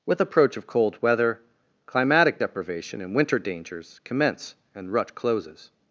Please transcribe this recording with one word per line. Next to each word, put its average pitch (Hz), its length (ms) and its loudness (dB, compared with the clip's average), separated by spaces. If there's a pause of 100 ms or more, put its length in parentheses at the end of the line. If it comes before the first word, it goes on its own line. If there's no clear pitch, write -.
With 175 140 0
approach 156 380 4
of 104 80 -12
cold 110 360 0
weather, 117 400 2 (440)
climatic 143 540 2
deprivation 90 640 -6
and 92 140 -8
winter 127 240 2
dangers 85 680 -10
commence 127 500 -2 (200)
and 95 180 -10
rut 107 220 -2
closes. 95 560 -4 (200)